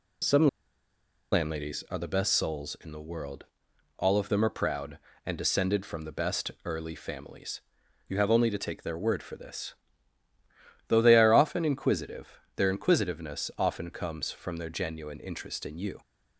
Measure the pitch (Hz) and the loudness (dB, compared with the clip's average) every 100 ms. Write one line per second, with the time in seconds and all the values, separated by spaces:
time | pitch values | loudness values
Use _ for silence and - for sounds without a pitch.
0 | _ _ - 143 156 _ _ _ _ _ | _ _ 0 4 4 _ _ _ _ _
1 | _ _ _ 95 78 76 73 - - 92 | _ _ _ 0 0 -4 -6 -8 -6 -6
2 | 82 95 95 - 85 76 73 - 80 76 | -2 -2 0 0 -2 -4 -8 -12 -12 -12
3 | 78 82 71 67 - _ _ _ _ - | -10 -8 -8 -10 -16 _ _ _ _ 0
4 | 95 101 98 104 110 - 85 71 71 76 | 2 2 2 2 2 0 -2 -2 -6 -14
5 | _ _ - 85 90 - 92 101 92 82 | _ _ -8 -4 -2 0 2 0 -2 -8
6 | 78 76 85 - - - 90 80 82 82 | -8 -4 -4 -4 -8 -10 -6 -6 -6 -8
7 | - 69 71 - - - _ _ _ _ | -10 -10 -12 -14 -14 -14 _ _ _ _
8 | _ 98 104 113 117 101 - 78 - 82 | _ 2 6 6 4 0 -4 -6 -6 -2
9 | 107 95 - - - - - - _ _ | 0 -2 -4 -12 -12 -12 -12 -16 _ _
10 | _ _ _ _ _ _ - _ _ 113 | _ _ _ _ _ _ -20 _ _ 4
11 | 117 117 110 113 156 180 160 139 131 95 | 8 8 10 8 6 0 -2 0 2 0
12 | - - - - _ - 98 98 - 156 | -2 -10 -14 -20 _ 0 0 2 2 2
13 | 90 80 78 73 - - 92 - 87 - | 2 -4 -8 -8 -8 -2 -2 -2 -10 -6
14 | 87 78 - - - 85 82 80 85 80 | -8 -6 -10 -10 -8 -6 -6 -6 -6 -6
15 | 76 73 - 85 - - - 78 98 - | -10 -10 -10 -10 -10 -10 -10 -6 -8 -8
16 | _ _ _ | _ _ _